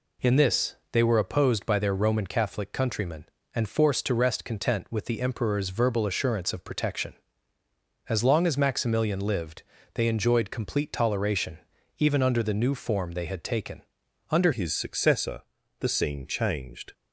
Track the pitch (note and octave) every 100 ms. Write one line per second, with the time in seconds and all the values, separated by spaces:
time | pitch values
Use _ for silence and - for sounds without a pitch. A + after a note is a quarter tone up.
0 | _ _ B2+ C3+ C3+ - - - _ A#2
1 | A#2 A2+ G2+ - C#3 A2 - G#2 G2+ F#2+
2 | G#2+ A2 F#2+ A#2 G#2+ - G2 - C3 -
3 | F2+ D#2 - _ _ A#2 A2 - D3+ C3
4 | - A#2 B2 - - A2 - G#2 - A2+
5 | - A2+ B2+ - A2+ G#2 F#2 F#2 B2 A#2
6 | G#2 - C3 G#2+ F2+ - - A2 G#2+ -
7 | - - _ _ _ _ _ _ _ _
8 | - A2 B2 D3+ F3 C3 C#3 - A#2+ A2+
9 | A2 G2 G2+ F#2+ E2 - _ - _ -
10 | A#2 A2 A2+ A#2+ G#2+ - G#2 C#3+ D3+ -
11 | A2+ G2+ G2+ G2+ - D#2 _ _ _ _
12 | D3+ C#3 C3 A#2 G#2+ G#2 B2 C#3+ - G2+
13 | F2 F2 E2+ F#2 - A#2 - D#2 _ _
14 | _ _ _ E3 F3 B2+ E2+ - - -
15 | D3+ C#3+ - A#1 _ _ _ _ - -
16 | D#2 C#2+ C#2 - A2 D2+ B1 A#1 - -
17 | _